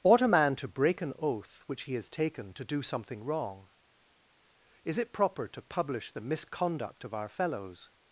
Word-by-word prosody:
Ought 235 +7 +10
a - - +8
man 150 - +7
to - - -5
break 165 +8 +3
an 140 -5 -3
oath 145 -10 -2
which 140 - -5
he 135 - -6
has 120 -4 -3
taken 155 - -2
to - - -8
do 145 -1 -1
something 120 -4 -5
wrong? 105 -10 -3 1.2
Is 165 - -1
it 240 -1 0
proper 200 -2 +2
to - - -12
publish 140 - -3
the - - -7
misconduct 155 +6 -2
of 120 -3 -10
our 105 0 -3
fellows? 100 - -3
145 Hz, 185 wpm, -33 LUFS, 110-170 Hz, 1.2 s, Ought